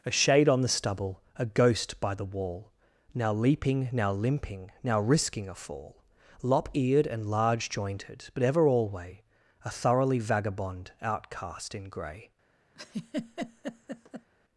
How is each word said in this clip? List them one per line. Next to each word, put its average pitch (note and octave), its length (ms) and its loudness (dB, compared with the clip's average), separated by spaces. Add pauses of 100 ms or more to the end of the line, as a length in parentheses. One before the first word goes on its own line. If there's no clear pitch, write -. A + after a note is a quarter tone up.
A A#2+ 80 -4
shade D3 380 6
on C3 120 4
the B2+ 60 2
stubble, G2 540 -2 (140)
a C3 100 -2
ghost A#2+ 540 2
by G2+ 160 -2
the G2 100 -6
wall, F#2+ 460 -8 (420)
Now A#2 180 0
leaping, C3 600 2
now G#2 220 2
limping, G2+ 580 -2 (100)
now A2+ 200 2
risking A2 480 2
a F2 60 -12
fall, - 500 -14 (360)
Lop B2+ 320 2
eared C#3 320 2
and A2+ 240 -6
large A2+ 400 2
jointed, - 680 -8
but C3 80 0
ever D3 240 4
alway G2 560 0 (420)
A A#2 60 -6
thoroughly C3 480 2
vagabond G2+ 800 -2
outcast - 760 -8
in G2 140 -10
gray. E2+ 440 -12 (2250)